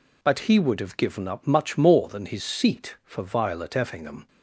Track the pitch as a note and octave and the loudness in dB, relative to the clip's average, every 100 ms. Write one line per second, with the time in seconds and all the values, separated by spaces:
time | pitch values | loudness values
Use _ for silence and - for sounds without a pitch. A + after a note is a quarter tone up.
0 | _ _ D3 C#3 - A3 D3 G2+ G2 - | _ _ 0 2 4 4 4 -2 -4 -2
1 | G#2+ - F#2+ G2 - D3+ - - D#3+ D#3 | -2 -2 -6 -4 0 0 0 4 6 6
2 | - G#2 F#2+ G#2 - - A#3+ - - - | 2 -10 -10 -10 -8 0 0 0 -10 -20
3 | _ - F#2+ A#2+ G#2 E2+ E2+ C3 A#2+ F2 | _ -10 -4 -2 -2 -4 -6 -4 -4 -8
4 | D#2+ D3 - _ | -14 -16 -20 _